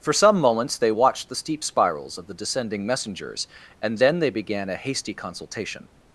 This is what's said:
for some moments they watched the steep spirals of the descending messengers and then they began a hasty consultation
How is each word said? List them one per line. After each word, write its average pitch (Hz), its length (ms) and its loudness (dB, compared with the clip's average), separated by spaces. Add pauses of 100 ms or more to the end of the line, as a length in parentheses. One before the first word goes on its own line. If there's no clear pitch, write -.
for 151 120 0
some 202 260 6
moments 120 380 2
they 113 140 4
watched 113 400 2
the 131 60 -10
steep 151 320 -6
spirals 78 540 0
of 90 100 -14
the 98 60 -14
descending 104 520 -4
messengers 87 640 -6 (340)
and 110 160 -2
then 143 220 4
they 147 100 2
began 101 400 -4
a 90 60 -2
hasty 127 380 -6
consultation - 760 -10 (240)